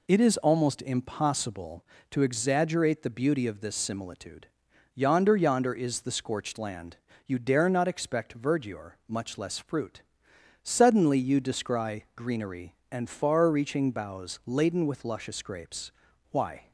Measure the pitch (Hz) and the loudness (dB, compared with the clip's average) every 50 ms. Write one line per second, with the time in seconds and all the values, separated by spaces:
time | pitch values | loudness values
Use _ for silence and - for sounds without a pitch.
0 | _ - 180 202 240 233 196 - - 151 160 165 156 143 - - - 139 127 123 | _ 4 6 6 6 6 4 4 4 4 4 6 4 2 0 -2 -6 -2 -2 -4
1 | 123 - - - 151 147 139 - - 123 95 98 87 80 82 87 _ _ - - | -4 -6 -6 -2 0 0 0 -2 -6 -6 -8 -8 -10 -10 -12 -14 _ _ -20 -20
2 | _ _ - 143 139 127 123 110 117 139 135 143 165 156 160 170 165 156 156 - | _ _ 0 0 0 0 0 -2 0 0 2 2 2 2 2 2 2 2 0 0
3 | - 127 110 113 127 143 147 135 120 117 104 101 107 104 - - - - 101 98 | -4 -8 -4 0 2 2 2 2 0 -2 -4 -4 -8 -8 -6 -4 -6 -4 -6 -8
4 | 92 90 87 _ - 87 78 80 - _ _ _ _ _ _ _ _ _ _ 123 | -8 -12 -14 _ -18 -20 -18 -20 -20 _ _ _ _ _ _ _ _ _ _ 0
5 | 131 135 156 180 196 202 214 202 165 147 131 127 127 127 123 113 127 123 117 - | 2 4 4 4 6 4 4 4 4 2 2 2 0 -2 -4 -4 -6 -6 -6 -6
6 | - 127 - - - - 113 101 98 - - - 110 101 92 87 85 85 - _ | -6 -6 -6 -6 -4 -4 -6 -4 -4 -8 -8 -8 -8 -8 -8 -10 -14 -16 -18 _
7 | _ _ - - _ - 131 123 117 131 135 147 170 185 185 180 180 185 175 - | _ _ -20 -20 _ -4 -4 -4 0 2 4 4 4 4 4 2 2 0 -2 -6
8 | - - - 117 110 _ - 117 113 143 170 165 113 104 90 78 78 87 - _ | -8 -4 -4 -6 -6 _ -16 -6 -2 0 0 0 -2 -8 -12 -12 -14 -20 -20 _
9 | _ - 110 113 113 - - - 101 - - - - _ - 156 113 - _ - | _ -6 -6 -6 -6 -6 -10 -10 -8 -8 -8 -10 -8 _ -4 -4 -4 -4 _ -20
10 | _ _ _ _ _ _ _ - _ _ _ _ _ - - - 240 247 220 214 | _ _ _ _ _ _ _ -20 _ _ _ _ _ -6 4 6 6 8 8 6
11 | 170 147 139 135 127 131 139 139 127 131 127 - - - 123 117 113 110 107 104 | 6 6 4 2 2 2 2 2 2 -2 -6 -6 -4 -2 -2 -2 -2 -4 -6 -8
12 | - _ _ - 117 123 120 113 107 95 90 87 87 82 _ _ _ _ 127 123 | -12 _ _ -8 -4 -4 -2 -2 -4 -6 -8 -12 -14 -16 _ _ _ _ -8 -8
13 | 120 113 - - - 147 156 165 170 165 151 147 143 - - 147 139 135 113 117 | -8 -8 -6 -2 0 2 4 4 4 4 4 2 0 0 -2 0 0 0 -2 -4
14 | 104 101 95 95 92 90 - - _ 123 120 143 156 170 170 180 165 143 131 - | -8 -8 -10 -10 -10 -10 -12 -12 _ -4 0 2 2 2 2 0 0 0 -2 -4
15 | - 117 110 104 - - 101 - - - 101 87 80 - - - - - _ _ | -6 -8 -6 -6 -8 -10 -12 -10 -10 -10 -10 -12 -12 -12 -12 -14 -14 -14 _ _
16 | _ _ _ _ _ _ - 143 113 85 73 - - _ | _ _ _ _ _ _ -2 -2 -2 -2 -6 -16 -20 _